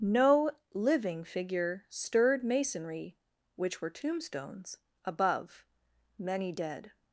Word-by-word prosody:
No 270 +8 +7 0.2
living 200 - +1
figure 180 +1 -3
stirred 250 +3 +3
masonry 180 -10 -2 0.4
which 185 0 -3
were 165 - -3
tombstones 290 - -6 0.3
above 185 0 0 0.5
many 185 0 -3
dead. 155 -3 -7
190 Hz, 95 wpm, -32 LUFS, 175-255 Hz, 0.5 s, No